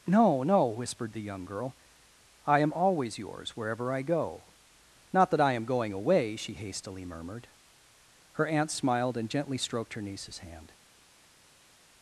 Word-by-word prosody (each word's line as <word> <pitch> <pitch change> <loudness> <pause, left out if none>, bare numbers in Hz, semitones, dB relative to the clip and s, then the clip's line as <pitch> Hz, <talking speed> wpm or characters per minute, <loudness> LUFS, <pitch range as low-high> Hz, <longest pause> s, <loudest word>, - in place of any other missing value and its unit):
"No, 190 - +6
no," 195 +3 +6
whispered 115 -1 -6
the 110 - -8
young 100 -3 -9
girl, 125 +7 -7 0.7
"I 145 0 +6
am 150 +1 +3
always 160 - +1
yours - - -9
wherever 120 +3 -4
I 135 - -1
go. 160 +3 -2 0.7
Not 185 -1 +6
that 160 -2 +4
I 140 -2 +6
am 115 -2 -3
going 120 -4 -1
away," 110 - +2
she 110 0 -7
hastily 95 -2 -9
murmured. 90 +8 -12 0.9
Her 155 0 +1
aunt 155 0 +1
smiled 125 -4 +1
and 115 -1 -4
gently 140 +1 -2
stroked 120 -2 -3
her 115 - -8
niece's 100 -1 -9
hand. 85 -3 -18
120 Hz, 155 wpm, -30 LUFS, 105-150 Hz, 0.9 s, No